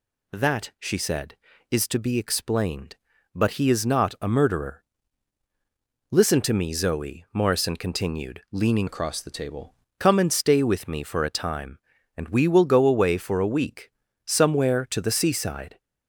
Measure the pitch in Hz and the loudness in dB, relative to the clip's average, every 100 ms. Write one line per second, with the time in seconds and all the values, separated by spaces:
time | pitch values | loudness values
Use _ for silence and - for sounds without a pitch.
0 | _ _ _ 101 139 123 - _ - 98 | _ _ _ -2 0 0 -6 _ -6 -4
1 | - 78 69 - _ _ _ 120 - 120 | -2 -4 -6 -16 _ _ _ -2 0 -2
2 | 120 120 - - - 113 101 71 71 - | 0 -2 -2 -6 -2 0 0 -4 -10 -20
3 | _ _ _ 90 104 - 139 117 113 135 | _ _ _ 0 0 2 2 2 2 2
4 | 98 - 101 123 139 87 69 - _ _ | 0 0 -2 2 2 0 -6 -12 _ _
5 | _ _ _ _ _ _ _ _ _ _ | _ _ _ _ _ _ _ _ _ _
6 | _ 147 214 143 - 107 82 80 92 76 | _ 4 4 4 2 0 0 0 0 0
7 | 71 73 _ 101 104 87 - 82 92 87 | -4 -12 _ 0 2 2 -2 -4 -6 -4
8 | 92 78 65 - _ 98 110 113 95 - | -4 -4 -8 -14 _ -2 0 2 -2 -4
9 | 78 - - - 71 73 - _ _ _ | -6 -6 -12 -10 -10 -10 -16 _ _ _
10 | 190 196 180 - - 143 131 95 - 78 | 2 2 0 0 2 2 2 -2 -2 -8
11 | 71 85 76 - 87 76 69 71 _ _ | -6 -4 -4 -4 -6 -6 -10 -18 _ _
12 | _ - 80 113 165 175 165 131 135 123 | _ -12 -2 0 4 4 6 6 6 4
13 | 92 90 - 95 98 143 131 - - _ | 4 2 -2 -2 0 -2 -4 -8 -20 _
14 | _ _ - - 156 147 131 127 131 - | _ _ -6 2 2 4 2 0 -2 -4
15 | 104 - 170 - 90 69 69 - _ _ | -2 0 0 0 -6 -8 -14 -18 _ _